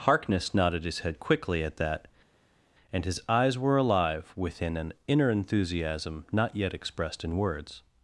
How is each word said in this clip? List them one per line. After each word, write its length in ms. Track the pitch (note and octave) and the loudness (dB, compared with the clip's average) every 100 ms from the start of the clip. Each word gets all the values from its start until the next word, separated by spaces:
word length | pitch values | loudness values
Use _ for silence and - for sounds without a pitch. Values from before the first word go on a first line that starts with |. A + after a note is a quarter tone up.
Harkness 500 | - D3+ - F#2+ - | 4 2 2 0 2
nodded 280 | G2 F2 E2+ | 4 4 2
his 160 | E2+ - | -4 -4
head 200 | E2+ D#2+ | -4 -4
quickly 440 | - D3+ - E2+ | 0 0 2 -2
at 140 | D#2 - | -2 -2
that, 300 | D#2+ D#2 - _ _ _ _ _ _ _ _ | -2 -2 -8 _ _ _ _ _ _ _ _
and 120 | F#2+ | -4
his 160 | F2+ F2 - | -2 -6 0
eyes 300 | A#2 C3 B2 | 2 2 0
were 180 | C3+ C#3 | 2 2
alive 560 | B2+ F#2+ E2 D#2 - - | 4 2 2 -2 -8 -4
within 400 | F2+ - E2+ D#2+ | -4 -2 -4 -2
an 160 | D#2+ - - | -6 -10 0
inner 200 | C#3+ C3+ | 2 4
enthusiasm 960 | G#2+ F#2+ G#2+ F2 F2 D#2+ D#2 E2+ D#2 - | 2 2 0 0 -2 -2 -4 -6 -8 -2
not 240 | G#2 A2+ | 0 0
yet 180 | G2+ F#2 | -2 -4
expressed 520 | E2 - - D#2+ - | -4 -10 -6 -6 -4
in 120 | E2 F2 | -4 -2
words. 460 | G2+ D2+ D2+ - _ _ | -2 -4 -10 -18 _ _